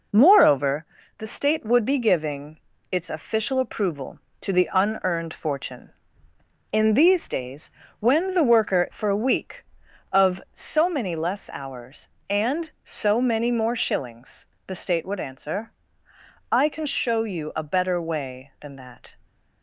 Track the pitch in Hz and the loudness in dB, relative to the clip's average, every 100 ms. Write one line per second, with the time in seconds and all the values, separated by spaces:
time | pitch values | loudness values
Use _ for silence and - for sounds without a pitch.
0 | _ 208 302 415 160 135 139 147 - _ | _ 6 8 8 6 4 0 -2 -8 _
1 | _ _ 220 - 285 311 214 240 214 277 | _ _ -4 0 0 0 2 0 2 0
2 | 226 170 151 143 147 156 _ _ _ 180 | 2 2 0 -6 -10 -16 _ _ _ -4
3 | - 156 - 220 - 262 254 - 196 143 | -4 -8 -4 -2 0 -2 -2 0 -2 -2
4 | 131 147 _ _ - 180 180 185 208 220 | -10 -12 _ _ 0 0 2 2 0 -2
5 | 185 170 165 - 156 139 - 127 - _ | -2 -2 -6 -6 -4 -4 -6 -12 -16 _
6 | _ _ - _ _ _ _ 214 220 214 | _ _ -20 _ _ _ _ 2 4 6
7 | 339 370 - 139 127 143 - _ - _ | 4 4 0 -6 -6 -8 -10 _ -20 _
8 | 220 294 381 370 254 226 214 185 175 - | 2 2 2 0 4 4 4 0 0 -2
9 | 214 202 254 175 - - _ - - - | -2 0 0 -2 -4 -20 _ -20 -20 -20
10 | _ 196 190 180 - - - 302 349 330 | _ 2 2 0 -10 -6 0 2 2 0
11 | 196 165 165 202 - - 135 127 120 - | -2 -2 -2 -4 -6 -6 -8 -10 -12 -14
12 | - _ - 202 226 311 320 _ - - | -16 _ -6 -2 0 -2 -6 _ -6 -2
13 | 208 220 254 226 233 233 220 233 - 196 | 2 2 2 0 0 0 0 -2 -2 -2
14 | 123 117 - - - _ - 185 - 170 | -4 -12 -14 -14 -14 _ -8 -4 0 -2
15 | 175 196 139 131 151 185 233 _ _ _ | -2 -6 -6 -10 -6 -6 -6 _ _ _
16 | _ - - _ _ 240 302 302 302 - | _ -20 -20 _ _ 2 2 0 -2 -2
17 | 240 226 226 175 151 - 151 185 180 175 | 0 0 0 -4 -4 -6 -2 -2 0 -2
18 | 165 156 135 127 135 _ 147 139 127 123 | 0 -4 -4 -10 -18 _ -14 -12 -14 -16
19 | - - _ _ _ _ | -20 -20 _ _ _ _